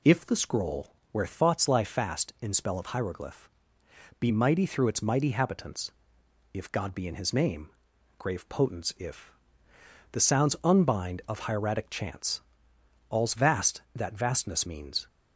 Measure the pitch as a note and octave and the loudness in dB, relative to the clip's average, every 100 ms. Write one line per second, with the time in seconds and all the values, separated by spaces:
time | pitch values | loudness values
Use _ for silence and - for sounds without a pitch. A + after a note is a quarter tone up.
0 | C#3 E3+ - A#3 - A2+ E2+ C#2+ - _ | 8 6 4 -2 0 -2 -2 -6 -10 _
1 | _ G#2+ F#2 - E3 E3 - B2 G#2 - | _ -4 -4 2 2 4 2 2 2 -4
2 | G2+ D#2+ - _ G#2+ G2 G#2 F#2 - B2+ | -4 -4 -6 _ -2 -2 -2 -6 -4 -4
3 | G#2+ - C2+ - - _ _ _ _ - | -4 -6 -12 -14 -20 _ _ _ _ -20
4 | - _ A#2 A2 B2+ E3 F#3+ - B2 - | -20 _ 0 4 4 4 0 2 0 2
5 | A2+ C3 C#3+ A2+ C3 - - - - _ | 0 0 0 0 -2 -4 -10 -10 -12 _
6 | _ _ _ _ _ G2 - - G2 F2+ | _ _ _ _ _ -10 -6 -4 -4 -6
7 | F2+ E2 F2+ B2 D#3+ D2+ D2+ _ _ _ | -6 -6 -2 0 0 -2 -12 _ _ _
8 | _ _ F#2+ F#2 - - C3+ F2 - - | _ _ -6 -6 -6 -2 0 0 -8 -8
9 | E2+ - - _ _ _ _ - - - | -12 -12 -20 _ _ _ _ -20 -20 -20
10 | _ - - C#3 D3 - E3 F#3+ D3 G#2 | _ 0 2 4 2 2 4 6 6 2
11 | F2+ F2+ - G#2+ - G#2+ G#2+ G#2+ - - | -2 -8 -8 -8 -4 -2 0 -2 -4 -8
12 | F#2 - - - _ _ _ _ _ _ | -8 -6 -6 -6 _ _ _ _ _ _
13 | _ A2+ A#2 A2 C#3 - - - _ - | _ 0 0 4 2 4 0 -2 _ -8
14 | F#2+ G#2 B2 B2 - E2+ F2 D2+ D2 - | -6 -2 0 0 0 -4 -4 -8 -8 -8
15 | - _ _ | -10 _ _